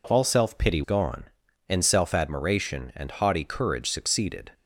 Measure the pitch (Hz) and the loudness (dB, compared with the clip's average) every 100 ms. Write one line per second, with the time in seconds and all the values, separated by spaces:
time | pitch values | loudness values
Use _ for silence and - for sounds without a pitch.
0 | - 123 127 127 113 - 107 82 - 101 | 2 2 4 2 2 2 2 2 0 0
1 | 80 67 71 _ _ _ _ 92 - 98 | 0 -4 -14 _ _ _ _ 0 4 2
2 | 85 92 73 71 78 101 - 69 65 - | 2 0 -2 -2 0 0 -2 -8 -10 -10
3 | 71 - 101 87 73 - 120 64 - - | -12 0 2 2 -4 -4 -2 -2 -4 -6
4 | - - 98 - - _ | -2 -2 -2 -6 -16 _